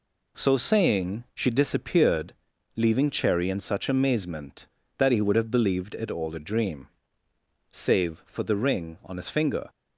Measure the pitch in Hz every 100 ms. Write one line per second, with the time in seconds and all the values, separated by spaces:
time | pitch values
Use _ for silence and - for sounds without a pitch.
0 | _ _ _ - 135 135 - 214 165 101
1 | 90 107 - - 127 117 143 131 - 175
2 | 123 82 80 _ _ _ _ - 113 110
3 | 147 - 110 87 90 95 - 101 - 131
4 | 135 120 90 78 71 - - _ _ -
5 | 135 113 104 107 113 120 104 92 92 -
6 | 107 85 80 80 78 113 104 73 65 _
7 | _ _ _ _ _ _ _ - - 104
8 | 87 80 _ - 101 101 131 110 82 82
9 | - 90 - 151 156 104 - _ _